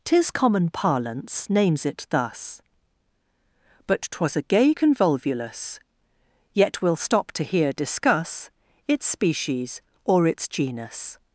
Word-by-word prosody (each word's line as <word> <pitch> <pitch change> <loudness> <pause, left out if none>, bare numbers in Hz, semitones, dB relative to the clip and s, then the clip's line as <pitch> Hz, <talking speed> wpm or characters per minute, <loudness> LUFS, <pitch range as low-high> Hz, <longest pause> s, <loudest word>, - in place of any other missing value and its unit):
'Tis 340 +1 +3
common 200 -10 +2
parlance 125 - -3
names 190 -8 +2
it 145 - -5
thus; - - -3 1.2
But - - 0
'twas - - -3
a - - +1
gay 250 +10 +4
convolvulus: 145 - 0 0.7
Yet 200 -1 +2
we'll 170 -2 +2
stop 210 +5 0
to 160 - -3
here 155 -5 +1
discuss 155 +3 -1 0.4
Its 290 -1 +1
species 140 - -1 0.2
or 180 -3 +4
its 165 - -1
genus. 120 -6 -6
165 Hz, 115 wpm, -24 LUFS, 140-205 Hz, 1.2 s, gay